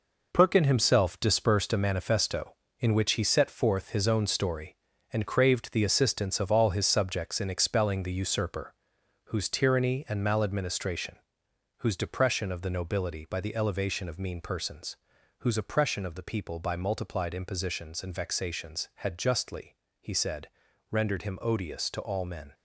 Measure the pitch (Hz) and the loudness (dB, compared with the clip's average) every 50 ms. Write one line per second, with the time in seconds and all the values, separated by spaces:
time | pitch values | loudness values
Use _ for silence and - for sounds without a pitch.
0 | _ _ _ _ _ _ - - 180 180 - 190 156 139 135 117 - - 131 110 | _ _ _ _ _ _ 6 6 6 6 6 4 6 6 4 4 4 6 6 6
1 | 95 87 - - - 110 - - - 117 107 101 - - 113 98 101 101 95 92 | 6 4 0 0 2 2 2 4 4 4 4 4 4 2 0 2 2 2 0 0
2 | - - 113 104 - - - 80 - - - _ _ _ _ _ - 117 107 110 | 0 0 2 2 2 -2 -2 -6 -6 -8 -14 _ _ _ _ _ 2 4 4 4
3 | 107 - - - 107 - - 151 139 - - - - 113 98 95 - - - 107 | 2 2 0 0 0 2 4 4 2 2 0 0 2 2 2 2 -2 -2 -2 0
4 | 95 113 113 110 107 95 - - - 90 82 76 78 - _ _ _ _ _ _ | 2 4 2 2 2 0 0 0 0 -2 -2 -4 -8 -14 _ _ _ _ _ _
5 | _ _ - 113 104 - - 131 127 135 127 120 - - - 117 104 98 - - | _ _ -4 -4 -2 2 4 4 6 6 4 4 0 -2 0 2 2 4 4 2
6 | 139 120 - - 104 95 - - 101 92 107 113 113 104 85 104 95 - - 110 | 2 2 2 -2 -2 -2 -2 -2 0 2 4 4 4 4 2 2 0 2 2 2
7 | 98 92 - 90 82 _ - - 104 95 92 - - - - 113 107 104 98 95 | 0 0 -2 -4 -4 _ -4 -4 -4 -4 0 0 0 2 2 2 2 2 0 -2
8 | 90 92 90 92 95 - - - 92 82 - 78 - - _ _ _ _ _ _ | -2 -2 -2 -2 -2 0 0 -2 -2 -2 -4 -8 -10 -10 _ _ _ _ _ _
9 | _ _ _ _ _ - - 107 95 - - - 139 131 131 127 127 127 127 135 | _ _ _ _ _ -4 -2 -2 -2 -2 0 2 2 4 4 4 2 0 -2 -4
10 | 156 - 110 101 101 104 107 107 107 98 98 101 92 90 - - - 98 87 82 | -4 -4 -4 0 2 2 2 2 2 0 0 -2 -2 -2 -4 -4 -4 -4 -4 -4
11 | - - - _ _ _ _ _ _ _ _ _ _ _ _ _ - 117 98 - | -6 -8 -12 _ _ _ _ _ _ _ _ _ _ _ _ _ 0 0 0 0
12 | 107 - - - 131 123 - - 107 95 92 87 90 92 90 90 87 82 107 101 | -4 -6 0 2 2 2 2 -2 -2 -4 -4 -4 -4 -2 -2 -2 -2 0 -2 -2
13 | 90 87 80 78 78 _ 92 92 92 107 - 113 110 107 92 98 98 98 - - | -2 -2 -6 -8 -8 _ -6 -4 -4 -4 -2 0 -2 0 0 0 -2 -2 -2 -4
14 | 95 85 78 85 95 92 87 85 - - 95 82 - - 80 78 - - - _ | -6 -6 -6 -6 -6 -6 -6 -6 -6 -6 -6 -6 -6 -8 -10 -10 -12 -12 -12 _
15 | _ _ _ _ _ _ _ _ - 127 107 110 - - - 151 147 - - 104 | _ _ _ _ _ _ _ _ -2 0 0 0 -4 0 0 0 0 2 -2 -4
16 | 95 90 78 92 90 - - 107 - - 85 85 82 85 87 87 90 98 107 - | -4 -6 -6 -8 -10 -6 -6 -6 -4 -4 -8 -4 -2 -2 -2 -2 -2 -2 -2 -2
17 | 104 - - 101 87 85 82 92 92 - 98 90 95 90 - - 82 78 80 - | -4 -4 -2 -4 -2 -2 -4 -6 -6 -4 -4 -4 -4 -4 -4 -6 -10 -10 -10 -8
18 | - 92 87 - 87 - - - 95 87 82 - - 78 80 - - - _ - | -8 -6 -6 -6 -6 -4 -4 -4 -4 -4 -6 -6 -10 -8 -8 -8 -10 -10 _ -6
19 | - 101 87 - - 127 127 - - - 92 82 82 - _ _ _ _ _ _ | -6 -6 -4 0 0 0 0 0 -2 -6 -10 -12 -12 -14 _ _ _ _ _ _
20 | _ - 95 - - 95 80 73 73 - _ _ _ _ _ _ _ _ - 110 | _ -4 -4 -2 -2 -2 -4 -6 -10 -16 _ _ _ _ _ _ _ _ 0 0
21 | 110 104 101 90 - 104 95 - - 117 113 101 92 76 69 - - - - - | 2 2 0 -2 -2 -4 -6 -2 0 0 0 0 -2 -6 -6 -6 -6 -6 -6 -6
22 | - 113 101 95 90 90 90 80 71 71 - _ | -6 -4 -4 -4 -4 -4 -6 -10 -12 -16 -18 _